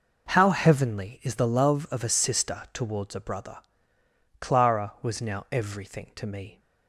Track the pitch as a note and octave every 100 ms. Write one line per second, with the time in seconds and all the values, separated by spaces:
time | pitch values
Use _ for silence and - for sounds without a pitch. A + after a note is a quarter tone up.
0 | _ _ - F3+ G3 E3 D#3+ C3+ C3 G#2
1 | F#2+ C3 C3+ - A#2+ A#2+ C#3+ D3 D#3 B2
2 | A#2 - - A#2+ - F#2+ - - A#2 G#2
3 | G2+ - - G2 - - _ _ _ _
4 | _ _ _ _ - C3 B2 A2 G#2 -
5 | A#2+ G#2 A2+ G2+ - B2+ G#2 G2+ F#2+ -
6 | - - A2 G2+ G2 - _ _